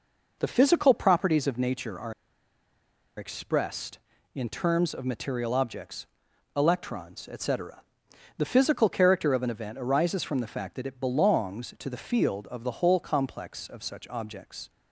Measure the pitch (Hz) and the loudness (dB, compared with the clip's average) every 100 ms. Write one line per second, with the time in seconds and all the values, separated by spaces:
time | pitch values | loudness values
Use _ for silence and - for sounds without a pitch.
0 | _ _ _ _ 135 - 277 339 277 - | _ _ _ _ -2 4 6 6 6 6
1 | - 180 180 156 135 120 127 131 113 92 | 4 4 4 2 2 0 -2 -2 -6 -8
2 | 117 110 _ _ _ _ _ _ _ _ | -8 -10 _ _ _ _ _ _ _ _
3 | _ - 101 - - 147 90 - - - | _ -12 -10 -12 -2 0 0 -8 -12 -16
4 | _ _ _ 139 120 - 175 170 175 - | _ _ _ -6 -6 0 2 2 2 -2
5 | 127 120 - 123 117 127 127 104 90 - | -4 -4 -4 -4 0 0 0 -4 -10 -14
6 | - _ _ _ _ 143 151 175 - 104 | -16 _ _ _ _ 2 2 2 -4 -10
7 | 85 - - 120 - 123 87 - _ _ | -10 -16 -12 -6 -2 -2 -4 -12 _ _
8 | _ - - - 151 254 269 277 220 - | _ -20 -20 -4 4 4 4 4 2 6
9 | 185 190 156 127 120 113 107 127 123 139 | 4 6 2 2 0 -4 -8 -6 0 2
10 | 170 185 - 139 117 - 98 - 131 - | 2 -2 -2 -4 -2 -6 -6 -6 -8 -4
11 | 131 127 196 151 98 101 120 - 143 123 | -2 2 4 2 -2 -8 -12 -10 -10 -8
12 | - 240 143 98 104 123 120 - 175 185 | -2 0 2 0 -8 -6 -6 0 2 2
13 | - 147 135 - 87 - - 117 - 101 | 2 0 0 -6 -12 -12 -14 -12 -12 -12
14 | - 120 107 101 - - - _ _ | -10 -8 -8 -12 -14 -18 -18 _ _